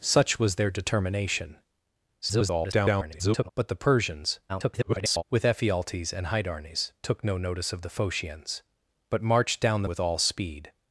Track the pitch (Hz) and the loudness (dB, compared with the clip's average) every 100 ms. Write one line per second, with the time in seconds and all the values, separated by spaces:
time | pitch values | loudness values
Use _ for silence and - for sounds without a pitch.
0 | - 147 - - 110 92 104 95 - 107 | 6 4 4 4 2 4 0 0 0 0
1 | 92 101 98 - 82 - _ _ _ _ | 2 0 -2 -4 -6 -14 _ _ _ _
2 | _ _ - 110 98 85 82 107 101 98 | _ _ 0 2 2 2 2 2 4 2
3 | 80 - 101 107 - - 113 92 143 127 | -2 -2 0 2 0 -4 -4 0 2 4
4 | 104 76 76 - _ 95 - - - - | 2 -4 -6 -6 _ -4 -4 -2 -2 0
5 | - 87 - 120 120 113 110 90 87 90 | 0 -2 0 2 2 2 0 0 -2 -6
6 | 82 92 87 110 92 80 73 87 - _ | -6 -6 -2 -2 -2 -6 -8 -8 -8 _
7 | - 117 107 92 90 90 - 92 - - | -6 -2 -2 -2 -2 -4 -6 -6 -8 -4
8 | 101 - 87 78 - - _ _ _ _ | -2 -2 -8 -10 -10 -10 _ _ _ _
9 | _ 110 113 117 123 - 117 107 98 85 | _ -2 4 4 4 2 2 2 0 0
10 | 87 82 - - 92 76 78 _ _ | 0 0 0 -2 -6 -6 -16 _ _